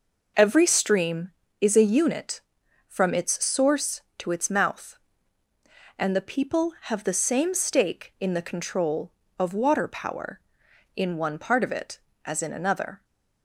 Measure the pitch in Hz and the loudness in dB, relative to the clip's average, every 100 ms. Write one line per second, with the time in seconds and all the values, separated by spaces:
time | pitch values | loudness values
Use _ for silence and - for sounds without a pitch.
0 | _ _ _ - 208 302 349 - - 208 | _ _ _ 4 6 6 4 2 2 2
1 | 170 165 180 _ _ _ 208 214 214 240 | 2 -4 -8 _ _ _ 4 6 6 4
2 | 320 156 - - _ _ _ _ _ - | 2 -2 -8 -14 _ _ _ _ _ 0
3 | 185 175 175 - - - 269 285 - - | 2 2 -2 -4 -2 2 2 2 -4 -8
4 | _ - - 170 - 202 175 - - - | _ -10 -6 -4 -2 0 0 -2 -18 -20
5 | _ _ _ _ _ _ _ - - - | _ _ _ _ _ _ _ -20 -20 -4
6 | 196 190 - - 269 330 330 - - 208 | -2 -2 -6 -4 0 0 -2 -6 -6 -4
7 | 202 180 - 247 349 370 - 294 180 - | -2 -2 0 0 0 -2 0 2 0 -4
8 | - _ 190 170 170 175 - 196 165 160 | -16 _ -2 -2 -4 -8 -4 -2 0 -2
9 | 180 _ _ - 185 196 262 302 180 - | -6 _ _ -4 -4 0 2 2 -2 -6
10 | - - - - _ _ _ _ _ - | -8 -8 -10 -14 _ _ _ _ _ -4
11 | 185 165 156 151 - 247 208 - - - | -4 -2 -4 -6 0 0 2 -4 -8 -16
12 | _ _ - 156 156 - 185 185 - 196 | _ _ -6 -4 -4 -4 -2 -2 -4 -10
13 | _ _ _ _ | _ _ _ _